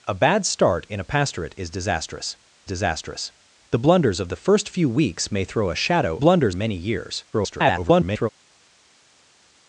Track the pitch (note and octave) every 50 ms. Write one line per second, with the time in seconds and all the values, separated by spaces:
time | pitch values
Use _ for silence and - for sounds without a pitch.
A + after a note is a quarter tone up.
0 | _ - G#2 F2+ B2+ C#3+ F#3 A3 F3+ - - - F#3+ A#2+ F2+ E2 - - G#2 G2+
1 | F2+ - - C#3+ C#3+ C3+ - - E2 D2 - - F#2 E2 E2+ G2 F2 G#2 F2 D#2+
2 | - - - - - - - _ _ _ _ _ _ - F#2+ F2 G#2 F2 E2 -
3 | - D#2 - - - - _ _ _ _ _ _ _ _ - A#2+ A#2+ D3+ F3+ F#3+
4 | D3+ A2+ F#2 E2+ F#2+ F2 F#2+ - - - G3+ G#3 - - - F3+ E3 C3 A2 C3+
5 | D#3+ G#2 E2 - - - G#2 G2 F#2+ - - A#2+ G#2 F2+ D#2+ - - - F3 E3+
6 | B2+ E2+ D#2+ - C#3 E3 F#3 F3+ C3+ G2+ F2 F2+ G#2+ A2+ G2+ E2+ E2 A2 A2 -
7 | - - - - - _ - A2+ G2 - - - E3 - F#2 F2 F2+ E2+ E3 F3+
8 | E3+ F2+ G#2 - B2 A2 _ _ _ _ _ _ _ _ _ _ _ _ _ _
9 | _ _ _ _ _ _ _ _ _ _ _ _ _